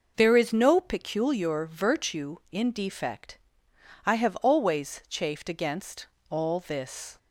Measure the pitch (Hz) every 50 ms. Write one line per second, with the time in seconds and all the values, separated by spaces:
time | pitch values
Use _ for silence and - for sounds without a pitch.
0 | _ _ _ - 220 220 240 240 233 233 233 220 233 277 330 370 - - - 180
1 | - - - 208 233 285 294 214 170 165 156 151 160 160 160 160 190 220 294 -
2 | - - - 156 143 143 160 - _ _ - 190 233 247 233 214 196 190 - -
3 | 151 123 110 - - - - _ _ _ _ _ _ _ _ _ _ - - -
4 | _ 190 220 226 240 220 - - - 254 294 320 240 185 156 147 139 - - -
5 | _ _ - - 180 151 151 - - - 170 - 170 147 147 185 - - - -
6 | - _ _ _ _ _ 156 156 160 160 170 180 - - 151 139 131 - - -
7 | - - - _ _ _